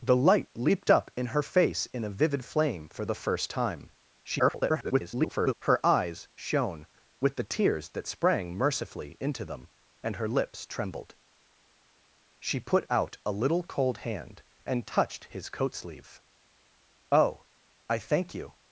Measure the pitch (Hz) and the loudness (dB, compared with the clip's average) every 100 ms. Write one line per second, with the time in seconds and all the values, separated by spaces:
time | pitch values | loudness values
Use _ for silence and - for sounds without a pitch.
0 | 120 127 143 196 - - 131 190 - 156 | 4 6 6 4 2 -2 2 2 6 4
1 | - - 123 143 143 185 151 - - 120 | 4 -6 -2 -2 2 4 4 2 -6 -4
2 | 107 98 151 139 - 151 156 90 76 - | -4 0 0 0 -2 0 0 -2 -10 -6
3 | 107 107 - 90 - - 117 80 76 _ | -4 -2 0 -2 -2 -2 -2 -4 -12 _
4 | _ _ - - 127 - - 156 - 131 | _ _ -8 2 2 2 0 0 2 0
5 | 90 120 - - 90 - - 127 170 139 | 0 -2 -2 2 0 0 2 2 4 2
6 | 87 85 - - - 143 117 80 78 _ | 0 -6 -14 -14 -2 0 0 -4 -12 _
7 | _ _ 135 131 113 - 196 82 - 98 | _ _ -2 0 -6 0 2 2 -4 -8
8 | - - 175 139 87 90 135 - 107 87 | -8 0 2 2 -2 0 0 0 -6 -8
9 | 73 - 139 139 85 67 - _ _ _ | -10 -4 -4 -4 -6 -8 -12 _ _ _
10 | 117 98 110 123 - - - - 101 82 | -6 -4 0 0 -2 -6 -10 -6 -6 -6
11 | - - _ _ _ _ _ _ _ _ | -12 -20 _ _ _ _ _ _ _ _
12 | _ _ _ _ - 131 - 185 - 120 | _ _ _ _ -6 -6 0 0 2 0
13 | 85 - 107 101 127 170 180 - 131 113 | 0 -4 -4 0 0 0 -2 -2 -2 -2
14 | 120 98 69 - _ _ - 123 113 - | -6 -6 -8 -18 _ _ -4 -4 0 -2
15 | - - - 98 - - 135 - 87 71 | 0 -4 -10 -12 -10 -4 -4 -4 -12 -14
16 | 65 - _ _ _ _ _ _ _ _ | -18 -20 _ _ _ _ _ _ _ _
17 | _ 147 120 - _ _ _ _ - 113 | _ 4 4 -2 _ _ _ _ -4 -4
18 | - 151 175 98 71 _ _ | 0 0 0 -8 -10 _ _